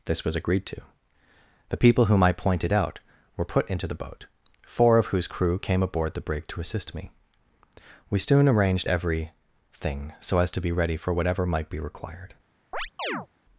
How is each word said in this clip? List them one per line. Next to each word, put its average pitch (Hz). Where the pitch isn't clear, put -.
This -
was 82
agreed 90
to. -
The -
people 120
whom 98
I 92
pointed 90
out, 95
were 87
put -
into 90
the 76
boat, -
four 117
of 113
whose 92
crew 87
came 95
aboard 82
the -
brig 78
to -
assist -
me. -
We 101
soon 143
arranged 98
every 82
thing, 71
so -
as 87
to 92
be 87
ready 85
for 90
whatever 87
might 82
be 76
required. 82